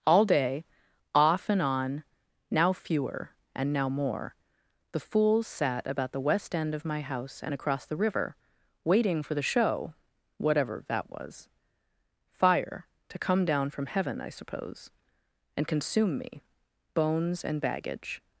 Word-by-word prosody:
All 180 +7 +8
day, 140 -6 +3 0.5
off 155 +5 +6
and 205 -3 +3
on, 135 +1 0 0.5
now 175 +4 +5
fewer 155 -6 -3 0.2
and 135 +2 0
now 140 -2 +1
more, 135 -2 -3 0.6
the - - 0
fools 215 +1 +3
sat 130 - -2
about 135 -1 -2
the 135 - -4
west 155 +7 +1
end 155 -2 -1
of 150 +1 -5
my 150 -1 -2
house 135 -2 -7
and 150 - -3
across 140 -1 -2
the 155 - -5
river, 215 +4 0 0.5
waiting 180 -2 +4
for 155 +1 -4
the 145 - -1
show, 230 - +2 0.4
whatever 145 -7 +1
that - - -2
was, - - -12 0.8
fire - - +3 0.2
to - - -10
come 185 0 +3
down 140 -4 +2
from 140 -1 -5
heaven, 190 +6 -2
I - - -7
suppose, - - -10 0.7
and 150 - -1
consume 165 +2 +1
me, - - -10 0.5
bones 165 +2 +1
and 150 -1 -2
baggage. - - -4
150 Hz, 145 wpm, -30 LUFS, 140-175 Hz, 0.8 s, All